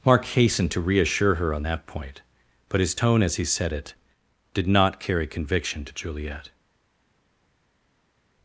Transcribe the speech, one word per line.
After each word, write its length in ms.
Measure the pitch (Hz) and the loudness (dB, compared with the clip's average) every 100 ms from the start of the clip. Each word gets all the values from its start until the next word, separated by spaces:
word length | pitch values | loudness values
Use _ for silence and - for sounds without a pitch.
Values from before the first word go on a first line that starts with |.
Mark 200 | 131 123 | 6 4
hastened 460 | - - 117 - 87 | 4 2 2 2 0
to 100 | 92 | 0
reassure 540 | 87 98 82 - 101 | 0 2 2 2 0
her 180 | 85 85 | 2 -2
on 120 | 76 | -2
that 240 | 80 80 - | -4 -6 -6
point, 340 | 82 69 - _ _ _ _ _ | -10 -10 -16 _ _ _ _ _
but 120 | 95 | -2
his 140 | 90 | 0
tone 300 | - 120 117 | 0 2 4
as 140 | 92 - | 2 0
he 80 | |
said 280 | 82 - 85 | -4 -4 -4
it 220 | 73 - - _ _ _ _ _ | -6 -10 -20 _ _ _ _ _
did 140 | - 92 | -4 2
not 320 | 101 95 - | 4 4 0
carry 280 | - 87 78 | -4 -2 -2
conviction 580 | - 76 92 - 80 | -6 -2 -2 -2 -10
to 80 | 71 | -10
Juliet. 580 | - 90 76 76 73 - _ _ _ _ _ _ _ _ _ _ _ _ _ _ _ _ _ _ _ | -10 -10 -8 -8 -10 -16 _ _ _ _ _ _ _ _ _ _ _ _ _ _ _ _ _ _ _